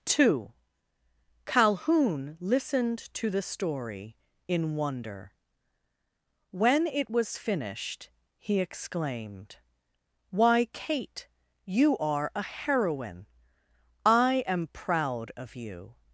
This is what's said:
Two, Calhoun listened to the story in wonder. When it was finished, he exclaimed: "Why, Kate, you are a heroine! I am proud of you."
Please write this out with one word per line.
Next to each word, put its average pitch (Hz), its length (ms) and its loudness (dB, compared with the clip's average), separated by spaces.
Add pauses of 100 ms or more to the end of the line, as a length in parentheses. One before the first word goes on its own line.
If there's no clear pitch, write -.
Two, 156 480 4 (920)
Calhoun 208 920 2
listened 233 720 -2
to - 160 -4
the 196 120 -2
story 117 760 -6 (300)
in 165 280 0
wonder. 113 580 -6 (1160)
When 254 380 2
it 285 220 -2
was 226 280 -2
finished, - 720 -6 (280)
he 196 240 0
exclaimed: 117 960 -6 (720)
"Why, 233 420 4
Kate, - 560 -6 (380)
you 254 320 4
are 147 360 0
a 202 80 -4
heroine! 139 840 -2 (800)
I 247 400 6
am 175 220 0
proud 135 680 -2
of 123 180 -12
you." 110 420 -10 (180)